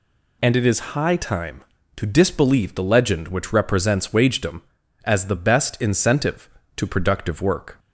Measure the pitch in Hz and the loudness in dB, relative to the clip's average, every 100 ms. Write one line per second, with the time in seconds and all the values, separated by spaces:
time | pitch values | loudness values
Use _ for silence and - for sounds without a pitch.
0 | _ _ _ _ 123 123 123 113 - 147 | _ _ _ _ 2 4 2 0 -4 -4
1 | 160 180 - 95 82 - _ _ _ - | -2 -2 -2 -6 -6 -14 _ _ _ -8
2 | 107 120 185 - 131 135 92 - 92 117 | 0 4 4 4 2 2 -2 -4 2 2
3 | 113 85 82 92 - 110 - 95 98 98 | 4 -4 -4 -6 0 0 2 0 0 -2
4 | - 110 131 113 85 82 _ _ _ _ | 0 2 2 0 -6 -10 _ _ _ _
5 | - 104 95 90 95 123 - - 110 98 | -2 -2 0 -2 2 2 0 -4 -4 0
6 | 117 139 113 - - - _ - 101 95 | 0 2 0 -6 -20 -20 _ -8 -4 0
7 | 98 98 - 78 98 78 - - _ | 0 0 -4 -4 -2 -4 -8 -20 _